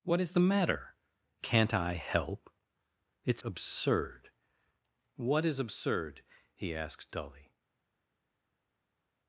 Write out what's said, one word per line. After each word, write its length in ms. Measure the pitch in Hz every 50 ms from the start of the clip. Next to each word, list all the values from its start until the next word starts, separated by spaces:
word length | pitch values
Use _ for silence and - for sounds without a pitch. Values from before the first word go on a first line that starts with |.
| _
'What 180 | 180 175 175
is 100 | 185 -
the 160 | - 180 180
matter? 480 | 185 196 202 185 113 80 73 - - _ _ _ _ _ _ _ _ _ _ -
Can't 320 | - 117 113 110 101 -
I 180 | 95 87 87 90
help? 560 | 82 - - - 82 76 76 92 - _ - _ _ _ _ _ _ _ _ _ _ _ _ _ _ _
It's 200 | 139 120 -
absurd,' 880 | - 117 90 - - - - - - 143 120 87 71 - 64 - - - _ _ _ _ _ _ _ _ _ _ _ _ _ _ _ _ _
'What 300 | - 120 123 147 151 160
is 120 | 165 143
absurd?' 640 | 131 127 110 - - - 139 113 92 80 76 67 - _ _ - - _ _ _
he 220 | _ 104 87 80
asked 340 | 80 80 76 - - - _
dully. 440 | - 87 76 69 67 71 73 _ _ _ _ _ _ _ _ _ _ _ _ _ _ _ _ _ _ _ _ _ _ _ _ _ _ _ _ _ _ _ _ _ _ _ _